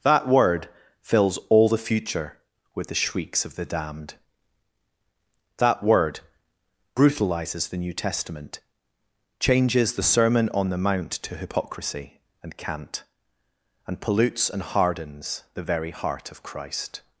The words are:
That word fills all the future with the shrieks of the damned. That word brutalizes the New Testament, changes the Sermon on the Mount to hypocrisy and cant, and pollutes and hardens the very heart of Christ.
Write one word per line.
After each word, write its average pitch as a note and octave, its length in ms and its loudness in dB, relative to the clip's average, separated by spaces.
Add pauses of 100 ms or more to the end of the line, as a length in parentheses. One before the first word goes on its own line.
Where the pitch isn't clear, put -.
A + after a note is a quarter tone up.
That D3+ 240 4
word G#2 400 4 (340)
fills G2 360 4 (120)
all A2 200 8
the A2 80 2
future G#2+ 600 -4 (360)
with F2+ 140 -6
the E2+ 80 -8
shrieks - 500 -4
of D#2 100 -12
the F2+ 100 -6
damned. D#2 500 -8 (1400)
That A#2+ 260 2
word F#2+ 380 2 (760)
brutalizes F2 720 2
the F#2 100 -8
New F2 160 -4
Testament, D#2+ 680 -6 (800)
changes B2+ 540 2
the - 100 -4
Sermon A2+ 500 4
on F#2+ 160 0
the F#2 80 -2
Mount F#2 340 -2
to - 240 -8
hypocrisy - 880 -8 (200)
and - 160 -14
cant, - 460 -10 (840)
and F2+ 160 -8
pollutes A2 480 0
and F#2+ 140 -6
hardens E2+ 800 -2 (100)
the F#2 100 -8
very E2 280 -4
heart C#2+ 400 -8
of - 100 -20
Christ. - 600 -10 (180)